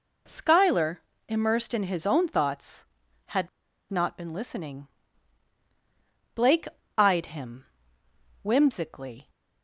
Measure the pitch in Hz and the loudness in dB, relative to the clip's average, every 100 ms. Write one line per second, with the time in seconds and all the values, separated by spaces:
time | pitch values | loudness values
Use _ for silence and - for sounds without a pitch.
0 | _ _ - - - 339 392 196 156 175 | _ _ -12 -6 4 4 6 2 0 -4
1 | _ _ _ 220 220 233 - 226 185 180 | _ _ _ -2 0 0 -2 -4 -2 -2
2 | 196 277 359 165 143 139 - - _ _ | 2 2 2 0 0 -4 -12 -18 _ _
3 | _ _ _ 202 175 _ _ _ _ 190 | _ _ _ -4 -4 _ _ _ _ -2
4 | 175 - 170 160 247 208 151 139 143 _ | -2 -4 -10 -8 -8 -8 -10 -12 -16 _
5 | _ _ _ _ _ _ _ _ _ _ | _ _ _ _ _ _ _ _ _ _
6 | _ _ _ - 240 330 - _ _ - | _ _ _ 2 4 4 -2 _ _ 2
7 | 202 175 165 156 123 123 _ _ _ _ | 2 2 -4 -10 -10 -12 _ _ _ _
8 | _ _ _ _ 202 247 294 - 160 - | _ _ _ _ 0 4 2 2 -8 -8
9 | 135 117 - _ _ _ | -12 -14 -20 _ _ _